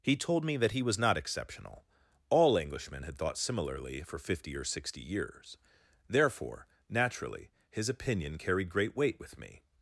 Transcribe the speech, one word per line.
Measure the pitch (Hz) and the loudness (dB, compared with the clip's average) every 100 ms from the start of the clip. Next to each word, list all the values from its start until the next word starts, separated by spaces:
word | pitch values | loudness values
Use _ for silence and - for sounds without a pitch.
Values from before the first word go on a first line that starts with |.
He | - 135 | 2 0
told | - 170 | 2 2
me | 156 139 | 2 2
that | 113 | 2
he | 123 | 2
was | 120 98 | 0 4
not | 117 | 4
exceptional; | 82 - - 60 - 50 - _ _ _ _ _ | 4 0 -6 -8 -12 -14 -16 _ _ _ _ _
all | 151 160 98 | 6 8 6
Englishmen | 76 65 - 69 | 2 -8 -8 -10
had | 73 76 | -10 -4
thought | 80 - | -4 -2
similarly | - 117 73 67 64 65 | -2 -2 -2 -4 -8 -10
for | 82 69 | -8 -10
fifty | - 92 78 69 | -4 -4 -4 -6
or | |
sixty | 65 - 71 - | -4 -6 -6 -10
years; | 64 98 67 - - - _ _ _ _ _ | -6 -4 -4 -10 -20 -20 _ _ _ _ _
therefore, | 127 147 - 60 57 - _ _ | 4 4 2 -10 -10 -16 _ _
naturally, | 113 123 - 60 52 - _ _ | 0 0 -2 -8 -8 -14 _ _
his | - 113 | -4 -4
opinion | 127 - 104 73 80 | -2 0 0 -2 -4
carried | - 92 92 | 0 0 2
great | 98 107 - | 0 0 2
weight | 143 - | 0 -2
with | - - | -14 -14
me. | 98 - _ _ | -16 -18 _ _